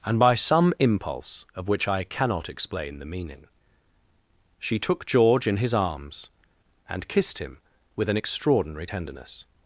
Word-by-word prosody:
And 115 +1 0
by 125 +2 +7
some 165 +9 +6
impulse 115 -8 0
of 95 0 -9
which 105 0 +1
I 95 -1 0
cannot - - -2
explain 70 0 -6
the 70 - -13
meaning, 75 -3 -10 1.1
she 110 - -2
took 180 +7 -1
George 120 0 +5
in 100 -2 +2
his 120 +2 -1
arms 80 -9 -3 0.6
and - - -7
kissed - - +1
him - - -9 0.4
with 110 0 -2
an 105 - +2
extraordinary 80 -5 0
tenderness. 85 -3 -9
105 Hz, 150 wpm, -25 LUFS, 85-115 Hz, 1.1 s, by